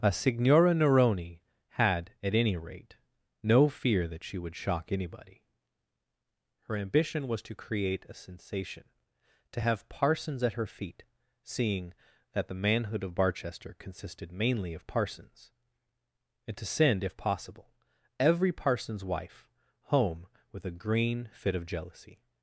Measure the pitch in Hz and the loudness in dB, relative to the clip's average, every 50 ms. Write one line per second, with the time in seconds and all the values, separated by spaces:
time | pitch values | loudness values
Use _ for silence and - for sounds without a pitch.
0 | - 104 98 - - 135 120 117 120 127 143 160 175 180 170 160 156 143 135 131 | 4 2 2 2 0 0 0 4 4 6 8 8 6 6 4 4 4 6 8 8
1 | 127 117 104 90 85 87 85 - _ _ _ _ _ _ - - 117 101 92 85 | 6 6 4 0 -4 -8 -12 -18 _ _ _ _ _ _ 0 2 2 4 2 0
2 | 85 - _ _ - 98 98 113 120 110 92 85 80 85 - - - _ - _ | -2 -6 _ _ -2 0 2 2 2 2 0 -2 -6 -10 -12 -14 -16 _ -20 _
3 | _ _ _ _ _ _ _ _ - 107 113 127 147 147 - - - 127 107 92 | _ _ _ _ _ _ _ _ 2 6 8 8 6 6 2 -2 0 2 2 2
4 | 85 82 82 82 - - - 92 85 85 80 - - 98 90 82 82 - 98 95 | 2 0 -6 -10 -10 -8 -8 -6 -6 -6 -8 -4 -2 -2 -2 -2 0 -2 -2 -2
5 | 92 85 - - - 98 95 _ _ _ _ _ _ _ _ _ _ _ _ _ | -2 -6 -8 -14 -18 -20 -20 _ _ _ _ _ _ _ _ _ _ _ _ _
6 | _ _ _ _ _ _ _ _ _ _ _ _ _ - 110 104 101 98 113 151 | _ _ _ _ _ _ _ _ _ _ _ _ _ -6 -6 -4 -4 0 0 0
7 | 165 - - 151 139 127 117 107 - - 107 - - - 117 104 98 95 95 92 | 0 0 -4 -6 -4 -2 -4 -4 -4 -12 -14 -14 -8 -6 -4 -2 0 0 -2 -4
8 | - - - - - - 90 90 - - - 98 95 - - - - _ _ _ | -6 -14 -18 -16 -16 -18 -18 -18 -12 -6 -6 -6 -6 -6 -10 -16 -16 _ _ _
9 | _ _ _ _ _ _ _ _ _ _ - 120 110 117 113 - - _ - - | _ _ _ _ _ _ _ _ _ _ -6 0 0 0 0 0 -4 _ -2 0
10 | 143 147 160 - - - 143 127 123 117 - 120 110 - - - - 82 - - | 2 2 2 0 -2 -8 -4 0 -2 -2 0 -2 -6 -6 -4 -8 -8 -8 -8 -14
11 | - _ _ _ _ _ _ _ _ - - - 123 107 101 92 90 87 - _ | -20 _ _ _ _ _ _ _ _ -10 -4 -2 0 0 0 -2 -4 -8 -14 _
12 | _ _ _ _ _ _ _ 101 95 - 95 92 98 104 110 120 117 101 110 104 | _ _ _ _ _ _ _ -4 -4 -2 -4 -2 2 2 2 2 0 -2 -4 -4
13 | 98 92 87 98 95 95 90 - - 85 - - - - 87 _ - 92 90 - | -6 -4 0 2 2 2 2 -2 -8 -10 -10 -10 -14 -16 -16 _ -14 -14 -12 -10
14 | - 87 - - 95 82 87 92 107 123 127 110 95 87 82 78 _ - - 117 | -12 -12 -10 -10 -12 -12 -4 -2 0 0 0 0 -2 -6 -8 -10 _ -4 -2 -2
15 | 107 - - - - - _ - - _ _ _ _ _ _ _ _ _ _ _ | -2 -2 -6 -16 -18 -20 _ -20 -20 _ _ _ _ _ _ _ _ _ _ _
16 | _ _ _ _ _ _ _ _ _ - 104 - - - - - 156 139 107 95 | _ _ _ _ _ _ _ _ _ -12 -10 -8 -8 -8 0 2 4 4 4 2
17 | 98 92 - - - 107 98 - - - - - - _ _ _ _ _ _ _ | -2 -6 -6 -4 -2 -2 -2 -2 -6 -16 -18 -18 -20 _ _ _ _ _ _ _
18 | _ _ _ - 131 151 170 170 185 185 - - - 139 127 117 - - 110 101 | _ _ _ 2 2 2 4 4 0 0 0 0 0 0 0 0 -2 -8 -6 -6
19 | 92 95 87 82 90 - - - _ _ _ _ _ _ _ _ _ - 147 139 | -4 -4 -4 -4 -4 -10 -18 -20 _ _ _ _ _ _ _ _ _ 2 2 4
20 | 113 90 82 85 87 _ _ _ _ _ - 98 - 92 87 85 - 107 110 113 | 4 2 0 -6 -12 _ _ _ _ _ -12 -8 -8 -8 -8 -6 -2 0 2 2
21 | 117 117 120 120 120 113 - - - 101 90 90 85 85 95 82 80 90 - - | 2 0 -2 -4 -8 -12 -16 -4 -2 -2 -2 -2 -4 -4 -6 -6 -6 -10 -16 -20
22 | - - 90 _ _ _ _ _ | -20 -20 -20 _ _ _ _ _